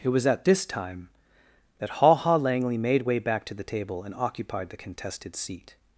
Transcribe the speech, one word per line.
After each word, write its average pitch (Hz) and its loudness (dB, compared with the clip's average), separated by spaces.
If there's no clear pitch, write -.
It 131 2
was 127 2
at 127 2
this 185 4
time 92 -8
that 107 -6
Haw 156 8
Haw 170 2
Langley 127 0
made 123 2
way 120 2
back 110 -2
to - -10
the 101 -10
table 98 -6
and 101 -10
occupied 104 -6
the - -12
contested - -10
seat. - -12